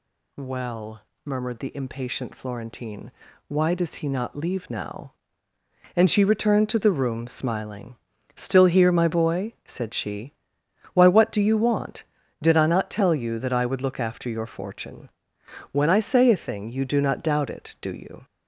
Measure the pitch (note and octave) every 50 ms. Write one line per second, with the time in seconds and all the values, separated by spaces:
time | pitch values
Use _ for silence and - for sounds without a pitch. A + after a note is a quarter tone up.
0 | _ _ _ _ _ _ _ - C3+ B2+ C3 B2+ B2+ A#2+ A#2 A2+ G#2+ G#2+ A2 A2
1 | _ _ _ _ _ D3 C#3 C3 B2+ B2 A#2+ A2+ - C3 - C#3 C3+ B2+ - C#3
2 | C3 A#2+ - - C3 - - - - C3 B2 A#2+ A2+ A2+ - - B2 A2 G#2 A2
3 | - C3 _ _ - - - _ _ _ C#3+ D3 D#3 E3 F3 E3+ F3 D#3 - -
4 | - C#3+ C#3 C3 B2 - - C#3+ D3 F3 F#3+ F#3 - - A#2+ G#2 E2 - - -
5 | - C3+ _ _ _ _ _ _ _ _ _ _ _ _ _ _ - - _ F3
6 | F3+ E3+ - G3+ G3 F#3+ G#3+ - - G#3+ G#3 G#3 G#3+ G#3 - G#3+ - G#3 F3+ C#3
7 | C3 A#2+ A2+ A2+ A#2 A#2+ - - - B2 A2+ G#2+ G#2+ G#2+ G#2 G2+ F#2+ - B2 _
8 | _ _ _ _ _ _ _ - - - - F#3 F#3 F3+ E3 F#3 F3+ F3+ F3 E3+
9 | E3+ D#3+ D#3+ E3+ E3 E3 E3+ F3+ G3 A3+ _ _ _ - - - A#2+ A2 - -
10 | - G#2+ G#2 G2+ A2+ C#3+ _ _ _ _ _ _ _ _ _ _ - - _ F#3
11 | F3+ F3+ F3 G#3+ A3 - - G#3+ G3+ G#3+ A3 G#3+ A3 A#3+ A3+ C#3 A#2 - - -
12 | - _ _ _ _ _ _ _ - E3 D#3 D#3+ D#3 D#3+ E3+ F#3 - - - G#3+
13 | G3+ F3+ E3 C#3 A#2 A#2 A2+ A2+ B2 B2+ B2 B2 B2 A#2+ C3+ B2+ C3 C3+ - -
14 | A#2+ A2+ - - - B2 A2+ A2+ A2+ A#2 - - A2+ G2+ - - - - - -
15 | - - _ _ _ _ _ _ _ - - - - _ - C#3+ C#3+ D#3 F#3 A3
16 | G#3 - - B3 B3+ B3+ G#3 - - - A2 G2+ G2+ A2+ A#2+ C3 C3+ C3 C#3+ C#3+
17 | C#3 C#3 C3+ - - D#3 D3 D3+ C#3+ - - - _ - - _ - G2 - -
18 | - - - - - _ _ _ _